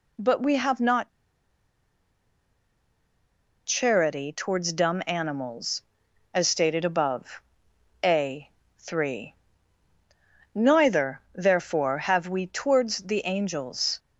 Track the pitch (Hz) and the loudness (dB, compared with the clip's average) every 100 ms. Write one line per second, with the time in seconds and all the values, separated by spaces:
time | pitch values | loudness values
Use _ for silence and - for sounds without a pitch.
0 | _ - 208 - 277 277 269 254 240 247 | _ -2 0 2 2 2 0 0 2 2
1 | - _ _ _ _ _ _ _ _ _ | -2 _ _ _ _ _ _ _ _ _
2 | _ _ _ _ _ _ _ _ _ _ | _ _ _ _ _ _ _ _ _ _
3 | _ _ _ _ _ _ - - 247 208 | _ _ _ _ _ _ -8 -2 2 4
4 | 156 143 143 151 - 185 170 165 165 180 | 2 -2 -10 -8 -4 -2 -2 0 0 0
5 | - 175 160 143 127 117 - - _ _ | -4 -4 -4 -4 -8 -8 -8 -8 _ _
6 | _ _ _ 185 170 - 160 165 170 165 | _ _ _ -2 0 2 0 2 0 0
7 | 143 123 - - _ _ _ _ _ _ | 0 -2 -8 -20 _ _ _ _ _ _
8 | 185 160 139 139 143 _ _ _ - 165 | 2 2 0 -6 -16 _ _ _ -6 -2
9 | 143 117 - _ _ _ _ _ _ _ | -2 -4 -12 _ _ _ _ _ _ _
10 | _ _ _ _ _ 208 240 320 285 165 | _ _ _ _ _ 2 4 6 6 2
11 | 135 139 _ - 185 180 - 160 135 143 | -2 -6 _ 0 2 2 2 0 0 -2
12 | 147 185 175 185 180 - 277 262 233 - | 0 0 0 -4 -4 -4 2 2 2 -6
13 | 185 208 - 196 196 160 127 - - - | -4 -4 -2 -2 -2 -4 -6 -4 -4 -4
14 | _ | _